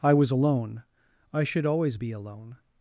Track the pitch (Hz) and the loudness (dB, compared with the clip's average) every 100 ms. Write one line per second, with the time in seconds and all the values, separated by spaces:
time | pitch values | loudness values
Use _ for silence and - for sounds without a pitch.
0 | 147 147 135 127 143 135 110 113 _ _ | 6 6 4 2 2 0 -4 -12 _ _
1 | _ _ _ 151 147 170 147 156 156 107 | _ _ _ -4 -2 -2 -2 0 -2 -4
2 | 117 107 101 104 113 127 _ _ | -8 -10 -12 -16 -18 -20 _ _